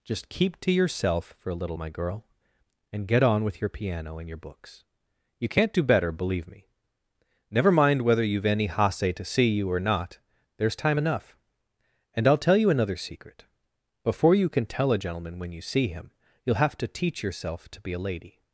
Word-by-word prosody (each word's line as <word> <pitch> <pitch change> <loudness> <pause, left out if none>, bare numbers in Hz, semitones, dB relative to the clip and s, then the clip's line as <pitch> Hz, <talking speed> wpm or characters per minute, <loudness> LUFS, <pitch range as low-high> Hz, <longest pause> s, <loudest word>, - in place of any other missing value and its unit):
Just - - -6
keep 180 -1 -1
to 185 - +1
yourself 180 - 0
for - - -9
a 90 - -4
little, 85 -2 -6
my 80 0 -8
girl, 90 +7 -7 0.7
and 105 -2 -7
get 120 +3 +4
on 110 -4 +4
with 100 -5 -4
your 105 - -2
piano 80 -6 -8
and 80 0 -11
your 80 - -10
books. - - -18 0.5
You 115 - -3
can't 215 +1 +3
do 180 - +3
better, 85 - +4
believe 90 0 -4
me. 100 +1 -22 0.8
Never 155 - +5
mind 145 -6 +5
whether 115 -1 +4
you've 105 -1 -1
any 105 0 +2
hase 100 -1 +1
to 90 -2 -2
see 125 -3 +3
you 105 -3 -1
or 90 0 0
not; 95 -3 -2 0.4
there's 110 0 0
time 150 -1 +1
enough. 155 +1 -3 0.8
And 115 +2 -1
I'll 145 +2 +8
tell 180 +7 +5
you 215 -2 +4
another 110 - +2
secret. - - -11 0.6
Before 165 +4 +5
you 190 -3 +3
can 140 -7 -1
tell 135 +4 -1
a 115 - +3
gentleman 85 -2 -8
when 90 -1 -9
you 85 - -12
see 130 +5 0
him, 90 0 -12 0.3
you'll 150 - +1
have 150 - +2
to - - -4
teach 175 -8 -4
yourself 90 -3 -7
to 90 - -17
be 95 -3 -8
a 90 - -5
lady. 90 -2 -8
105 Hz, 205 wpm, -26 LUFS, 90-135 Hz, 0.8 s, I'll